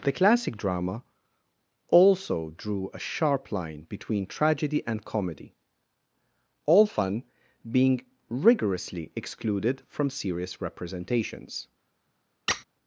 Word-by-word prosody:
The 140 - +3
classic 200 - +3
drama 95 +2 -2 0.9
also 180 - +5
drew 100 -2 -4
a - - -11
sharp 145 -4 -1
line 80 -7 -5
between 100 0 -3
tragedy 150 +5 +1
and 110 -1 -3
comedy, 90 -8 -5 1.1
all 195 +8 +8
fun 105 - -2 0.5
being 130 +1 +4 0.3
rigorously 105 - +2
excluded 115 +5 -2
from 140 -2 -2
serious 90 -4 -5
representations. 95 +6 -4
110 Hz, 95 wpm, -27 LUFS, 95-145 Hz, 1.1 s, all